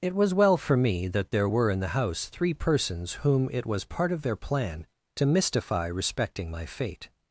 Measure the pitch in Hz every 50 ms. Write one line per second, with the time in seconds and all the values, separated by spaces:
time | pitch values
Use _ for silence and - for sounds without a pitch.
0 | - 180 185 196 202 196 180 190 202 196 185 156 - - 143 123 127 117 92 87
1 | 92 92 90 104 95 - - 104 101 101 104 120 120 107 95 95 95 90 87 131
2 | 123 95 82 - - - - - 175 180 156 - - 165 156 139 - - 90 85
3 | 87 87 - - - 143 139 131 131 131 131 127 120 117 104 98 - _ - -
4 | 175 175 180 160 143 131 107 - - - 143 139 123 92 78 80 80 _ _ _
5 | _ _ _ - 143 139 156 185 190 - - 127 - - 104 87 85 87 87 92
6 | 90 - - - 120 - _ - 87 82 82 82 82 - - - 135 98 82 _
7 | - - _ _ _ _